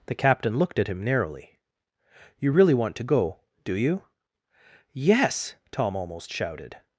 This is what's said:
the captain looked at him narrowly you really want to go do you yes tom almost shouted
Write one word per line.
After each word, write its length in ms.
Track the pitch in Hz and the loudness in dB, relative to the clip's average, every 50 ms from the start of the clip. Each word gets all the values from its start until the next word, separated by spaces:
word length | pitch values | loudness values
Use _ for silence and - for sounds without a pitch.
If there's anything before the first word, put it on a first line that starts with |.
| _ | _
the 80 | - 123 | -8 -6
captain 420 | - - 135 127 - - 117 107 | 2 4 2 2 4 0 -2 0
looked 220 | 139 175 - - 120 | 0 -2 0 0 -2
at 80 | 101 | -2
him 160 | 104 95 90 101 | -2 -4 -4 -2
narrowly 560 | 120 135 127 98 80 73 67 - _ _ _ _ _ _ _ _ _ _ _ _ _ _ - - - _ _ | -2 0 0 -2 -2 -6 -14 -16 _ _ _ _ _ _ _ _ _ _ _ _ _ _ -20 -20 -20 _ _
you 120 | 139 139 | -2 2
really 240 | 139 175 196 180 139 | 6 6 6 6 6
want 220 | 120 117 104 - | 2 2 -2 -4
to 80 | - 117 | -8 -2
go 360 | 131 151 127 92 82 78 _ _ _ _ _ _ | 0 2 2 2 -2 -4 _ _ _ _ _ _
do 100 | - 92 | -4 -2
you 300 | 101 117 143 180 190 _ _ _ _ _ _ _ _ _ _ _ _ _ _ _ _ _ _ | 0 0 0 -2 -2 _ _ _ _ _ _ _ _ _ _ _ _ _ _ _ _ _ _
yes 640 | _ 131 135 165 214 247 269 - - - - - - _ _ _ | _ 0 2 4 4 4 2 -2 -2 -6 -10 -12 -14 _ _ _
tom 240 | - - 123 101 95 | -4 -2 -2 -2 -2
almost 360 | 95 90 87 85 85 - - | -4 -8 -8 -10 -12 -12 -12
shouted 460 | - - 101 82 80 71 73 60 - - _ _ _ | -6 -6 -6 -6 -6 -12 -14 -16 -18 -20 _ _ _